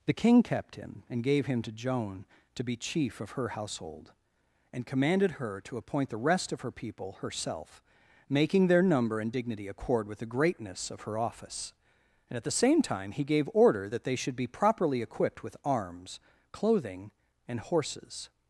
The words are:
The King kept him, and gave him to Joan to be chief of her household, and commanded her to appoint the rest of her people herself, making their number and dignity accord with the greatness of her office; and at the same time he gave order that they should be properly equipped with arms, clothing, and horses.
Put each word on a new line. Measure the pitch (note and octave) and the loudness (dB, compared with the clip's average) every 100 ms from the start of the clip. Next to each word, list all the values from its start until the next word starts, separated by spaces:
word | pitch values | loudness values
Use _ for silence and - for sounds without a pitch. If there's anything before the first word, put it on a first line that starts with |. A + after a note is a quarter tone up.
The | - | -2
King | - A3+ B3 | 2 8 8
kept | - A#2+ - | 6 -2 -4
him, | - - G#2 - | -14 -12 -14 -6
and | A#2+ | -2
gave | B2 C#3+ | 2 2
him | C#3 A#2+ | 2 0
to | A2+ | -2
Joan | A2 B2 B2+ G#2 F#2+ - - _ | -6 -2 -2 -2 -8 -14 -20 _
to | - | -6
be | A#2+ | -4
chief | A#2+ - F3 B2+ - | -4 -2 0 -2 -2
of | A2 | -8
her | - A2+ | -4 -4
household, | - G#2+ - F2 D#2 - _ _ _ _ _ _ | -4 -8 -8 -10 -12 -18 _ _ _ _ _ _
and | B2 | -10
commanded | A#2+ C3 C#3 F#3+ G3 | -2 2 2 4 2
her | C#3 A#2 F#2+ | 0 -6 -6
to | - A#2+ | -8 -10
appoint | - D3 C3+ | -4 -4 -2
the | G#2+ | 0
rest | C3+ F#3 - | 2 2 0
of | D3+ | -6
her | B2+ | -8
people | - A2+ - F#2+ - | -8 -12 -10 -12 -8
herself, | A#2 - C#3 F2 D#2 - _ _ _ _ _ | -8 -6 -6 -6 -10 -20 _ _ _ _ _
making | C3+ D3+ G3 F#3 | 2 4 6 6
their | F3 | 6
number | F#3+ C#3 A#2 A2 | 6 4 2 0
and | A2 | -2
dignity | C3 A#2+ G#2 G2 | -4 -4 -8 -10
accord | G2 - A#2+ G#2 | -8 0 0 0
with | G#2+ | -8
the | |
greatness | A2+ A#2+ D#3+ F#3 G2+ F2+ - | -6 0 0 0 -10 -10 -10
of | G#2+ | -10
her | - G#2+ | -6 -4
office; | A2+ - G2+ - - _ _ _ _ _ _ | -4 -6 -16 -14 -14 _ _ _ _ _ _
and | A#2+ | -6
at | |
the | C3+ | -4
same | - B3 D#4+ | 2 4 4
time | - G2+ G2 | 2 -2 -4
he | G#2 | -6
gave | C#3+ D3+ C#3+ | 0 2 2
order | - A3+ G#2+ G2+ | 6 6 6 -2
that | A2+ | -4
they | - C3 | -2 -2
should | - B2 | -4 -4
be | B2 | -6
properly | - G#3 A3 E3 B2+ | 2 2 4 0 0
equipped | A2 - D#3+ - | -4 -2 -2 -2
with | A2 - | -14 -6
arms, | D3 B2+ F#2 F2 F#2 - _ _ _ | -2 -2 -2 -12 -16 -18 _ _ _
clothing, | - G#3+ A3 A2+ F#2 G2+ _ _ _ - | -4 2 2 0 -10 -14 _ _ _ -8
and | A#2+ | -8
horses. | - E3 - - - - - _ | 0 0 0 -10 -14 -16 -16 _